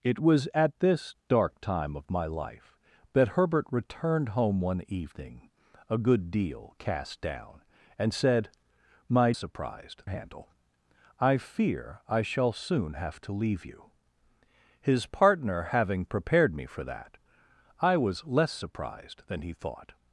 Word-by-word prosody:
It 125 0 +2
was 155 -3 +5
at 155 -1 +3
this 185 -3 +2
dark - - +3
time 75 0 -3
of 70 +1 -12
my 90 -2 -1
life 80 -5 -9 0.4
that 130 -1 +6
Herbert 170 -5 +3
returned 150 +4 -1
home 105 -3 +2
one 90 0 -1
evening, 70 -10 -10 0.4
a 110 - +2
good 115 -7 +3
deal 95 -8 -4
cast - - -5
down, - - -8 0.4
and 110 +2 +2
said, 120 -5 +3 0.6
"My 120 -1 +6
surprised - - -9
Handel, - - -11 0.7
I 130 +1 +5
fear 220 - -3
I 110 +1 +3
shall 120 +3 +1
soon 75 -6 -2
have - - -8
to - - -9
leave 100 -4 -2
you." - - -18 0.9
His 130 -5 +2
partner 120 - +4
having 100 -6 +2
prepared 160 - +3
me 70 -4 -8
for - - -9
that, - - -11 0.6
I 180 +2 +5
was 95 - 0
less 155 +4 +3
surprised - - -10
than - - -6
he 85 -1 -9
thought. 80 - -11
115 Hz, 145 wpm, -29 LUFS, 90-145 Hz, 0.9 s, that